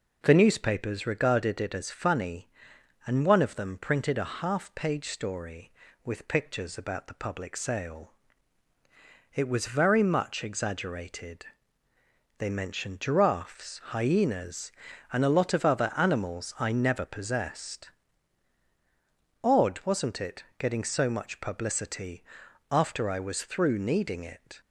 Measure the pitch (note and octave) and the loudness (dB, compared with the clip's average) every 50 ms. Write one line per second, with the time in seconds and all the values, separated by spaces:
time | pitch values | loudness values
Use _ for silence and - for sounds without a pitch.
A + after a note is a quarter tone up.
0 | _ _ _ _ - - D3 E3+ G#3 A3 - - - A#2 G#2 G2 - G#2+ G2+ G2 | _ _ _ _ 6 8 10 10 10 8 6 2 0 0 0 0 -2 -4 -6 -4
1 | - A#2 G#2+ - - B2+ B2 A#2 G#2 A2+ G2+ - G#2+ F#2+ - F#2 E2+ - - - | -4 -4 -2 2 4 4 4 4 2 0 -2 -2 -4 -4 -4 -6 -8 -8 -12 -2
2 | - F3+ E3+ B2+ F#2 F2 E2+ E2+ - _ _ - - - - - _ _ _ _ | 0 2 2 2 0 -4 -8 -10 -14 _ _ -20 -20 -20 -20 -20 _ _ _ _
3 | - - B2 C3 C#3+ F3 G#3 F#3+ D3 A2 - - G2+ F#2+ F#2+ - - - D3 C#3+ | -4 -2 0 2 6 6 6 6 6 2 0 -6 -6 -6 -8 -10 -2 0 0 0
4 | B2 - C3+ A2+ F#2+ - - - - F3 G3+ F#3 - - _ - - D#3 D3 D3 | 2 0 -2 -2 -2 -4 -6 -4 -4 -2 -2 -4 -6 -10 _ -6 -4 -4 -4 -4
5 | - - - - - G2+ F#2 F2+ E2+ E2 E2 E2 - _ _ _ - - _ _ | -6 -10 -8 -6 -4 -4 -4 -6 -8 -10 -12 -16 -18 _ _ _ -20 -20 _ _
6 | _ B2 A2 - - - - D3+ - - - - F#2 F2 - - G2+ G#2 F#2+ F2+ | _ -6 -6 -6 -4 -2 -2 -2 -2 -2 -8 -8 -8 -8 -10 -8 -6 -6 -6 -6
7 | - - - _ - G#2+ F#2 - F#2 F2+ - - - - A#2+ G#2 F2 E2 D#2+ D#2+ | -8 -12 -14 _ -8 -8 -8 -8 -10 -10 -8 -6 -4 -2 -2 -2 -4 -6 -10 -12
8 | - - _ _ _ _ _ _ _ _ _ _ _ _ _ _ _ _ _ - | -16 -18 _ _ _ _ _ _ _ _ _ _ _ _ _ _ _ _ _ -20
9 | - - - - _ _ _ C#3+ C#3 B2+ B2 A#2 - A2+ A#2+ C#3 E3 F#3+ G#3 A3+ | -20 -20 -20 -20 _ _ _ -4 0 0 0 0 0 0 2 4 4 6 6 6
10 | G#3 F#3+ E3+ C3 - - - - - G#2+ G#2 - - G#2 G2 - - F#2 F2 F2 | 4 4 4 2 0 -2 -6 -8 -8 -6 -4 -4 -4 -2 -4 -4 -6 -8 -8 -8
11 | E2+ E2 - - F2+ E2+ E2+ - - - _ _ _ _ _ _ _ _ _ _ | -10 -10 -12 -12 -12 -12 -14 -14 -18 -20 _ _ _ _ _ _ _ _ _ _
12 | _ _ _ _ _ _ _ _ G#2+ G2+ G2+ G2 F#2+ F2+ - - - G2+ F#2+ F2+ | _ _ _ _ _ _ _ _ -2 -2 0 -2 -4 -4 -6 -8 -8 -8 -8 -6
13 | - C3+ C#3 F3+ G3+ E3+ G#2 E2+ E2+ - - - - - - - - - - A2+ | -2 0 4 4 4 4 4 0 -6 -12 -16 -16 -14 -14 -14 -14 -12 -6 -2 0
14 | A2+ B2+ E3+ G#3 G#3 C#3+ G2+ F2+ F2 F2 E2+ - - - _ - - - - - | 2 2 4 4 2 2 0 -4 -6 -10 -10 -12 -14 -14 _ -20 -20 -18 -18 -20
15 | - - - B2 C3+ C#3 D3 F3 F3+ - - D#3+ - D#3+ C3 A#2 A#2 A2 - C#3 | -14 -4 0 2 4 4 4 4 4 2 0 2 4 2 4 4 0 0 2 2
16 | E3 F#3+ D#3+ A#2 F#2 F2 F2 F2 - - - - C3 A2 A2+ B2 B2 B2+ B2+ - | 2 2 2 2 0 -4 -6 -8 -10 -12 -6 -2 -2 0 2 2 2 2 0 0
17 | F2 - - G#2 G2 G2+ B2 A#2+ F#2+ D2 - - - - - - - - _ _ | -4 -8 -8 -10 -6 -4 -2 -2 -2 -4 -8 -12 -12 -14 -14 -14 -16 -20 _ _
18 | _ _ _ _ _ _ _ _ _ _ _ _ _ _ _ _ _ _ _ _ | _ _ _ _ _ _ _ _ _ _ _ _ _ _ _ _ _ _ _ _
19 | _ _ _ _ _ _ _ _ - A#3 C4+ B3 C#3 G2 F2+ - - F#3+ G3 - | _ _ _ _ _ _ _ _ 4 6 6 6 6 4 2 -2 -2 -2 -2 0
20 | - A#2+ - - G#2 F2 - - - _ _ _ - B2 A#2+ A2+ G#2 - - - | -2 -4 -4 -4 -8 -8 -8 -12 -20 _ _ _ -2 -2 0 -2 -2 -2 0 0
21 | C#3 B2 A#2 G#2 - - - _ - G#2+ G2 - A2+ G#2+ - - G#2+ - - - | 0 2 0 -2 -4 -8 -12 _ -8 -8 -6 -4 -4 -4 -2 -4 -6 -6 -8 -10
22 | G2 F#2 F2 - _ - - - - - - _ _ _ C#3 D3+ D#3+ - - - | -8 -10 -10 -14 _ -20 -20 -20 -20 -20 -20 _ _ _ 2 2 2 2 0 -2
23 | A2+ G2+ F#2+ F#2+ F#2+ G2 F#2 - - - - - F3+ D3 A#2 G2+ G2 A2 D3+ G#3 | -2 0 -2 -2 -4 -4 -6 -6 -8 -6 0 2 4 4 4 2 2 2 0 0
24 | G3 - F#2+ F2 E2+ E2+ - - _ _ - - _ _ | 0 -2 -6 -8 -8 -12 -14 -18 _ _ -20 -20 _ _